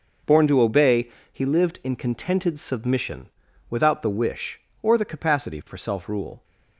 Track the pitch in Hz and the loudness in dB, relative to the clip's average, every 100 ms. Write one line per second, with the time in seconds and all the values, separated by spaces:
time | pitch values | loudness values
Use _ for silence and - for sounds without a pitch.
0 | _ _ - 156 151 139 117 143 143 120 | _ _ 2 4 6 4 4 4 4 4
1 | 117 - _ - 135 160 180 - 131 123 | -2 -14 _ -6 0 2 0 -2 -6 -4
2 | 123 117 - 185 175 151 - 117 120 127 | -4 -4 -2 -2 -2 -4 -6 -4 0 -2
3 | - 73 64 _ _ _ _ 120 151 - | -2 -10 -14 _ _ _ _ 0 2 2
4 | 110 101 117 - - - _ _ 214 233 | -2 0 -2 -4 -12 -14 _ _ 0 0
5 | 214 - 160 143 - 76 - 98 - 98 | 0 -4 0 0 -2 -10 -10 -10 -6 -6
6 | 95 104 78 - _ _ _ | -4 -6 -6 -12 _ _ _